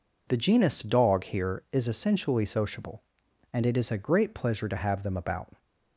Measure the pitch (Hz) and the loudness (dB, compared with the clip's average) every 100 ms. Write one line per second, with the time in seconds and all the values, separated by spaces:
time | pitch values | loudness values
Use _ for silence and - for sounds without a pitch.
0 | _ _ _ 120 180 233 175 - 107 123 | _ _ _ 0 4 4 4 0 2 4
1 | 120 95 - 101 92 95 _ 135 117 113 | 4 2 0 -4 -2 -4 _ -2 -2 -2
2 | 208 202 - 120 104 110 104 - - 80 | 0 0 0 0 0 -2 -2 -6 -12 -14
3 | _ _ _ _ _ 120 120 120 117 107 | _ _ _ _ _ -2 0 0 0 -4
4 | - 180 214 - 120 107 107 - 101 98 | 0 2 0 -2 -2 -2 -4 -2 -2 -2
5 | 98 92 87 90 - - _ _ _ | -2 -4 -4 -6 -10 -20 _ _ _